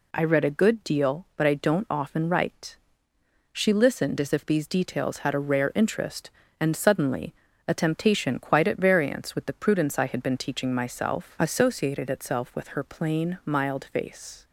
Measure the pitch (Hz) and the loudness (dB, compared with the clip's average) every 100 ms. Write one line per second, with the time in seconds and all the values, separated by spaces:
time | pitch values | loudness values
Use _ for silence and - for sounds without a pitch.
0 | _ - 160 156 147 143 196 233 - 147 | _ -2 4 4 2 4 2 2 0 2
1 | 135 151 - - 147 147 160 165 226 151 | 2 0 -8 0 2 2 2 0 0 -4
2 | 139 165 165 175 - _ - - _ _ | -2 -2 0 0 0 _ -20 -20 _ _
3 | _ _ _ _ _ - - 208 247 - | _ _ _ _ _ -2 0 4 4 4
4 | 147 139 143 151 - 156 151 185 180 - | -2 -2 -2 -2 0 -2 0 -2 -2 -2
5 | 139 - 147 143 143 139 139 - 220 - | -4 -2 -2 -2 0 0 0 2 0 0
6 | - - - _ _ _ 160 156 - 202 | -8 -8 -18 _ _ _ -2 2 2 4
7 | 139 98 - _ _ _ - - 160 160 | 0 -2 -8 _ _ _ -4 0 0 2
8 | 220 208 - 120 - 151 170 - 190 185 | 2 2 0 -4 2 2 2 2 4 4
9 | 147 - - - - - - 196 147 - | 0 -6 -8 -8 -8 -2 0 2 0 -2
10 | 131 127 135 127 - 127 127 127 123 - | -2 -2 -2 -4 -4 -6 -4 -2 -4 -4
11 | - - - - 160 - 254 - 143 139 | -4 -4 -8 -4 -2 2 2 2 -4 -4
12 | 135 131 - 123 123 - - - - - | -6 -6 -4 -4 -4 -10 -8 -8 -8 -6
13 | 160 156 165 180 - 147 139 139 - - | -2 -2 -2 -6 -4 -2 -2 -4 -6 -6
14 | - - - - _ | -6 -14 -18 -20 _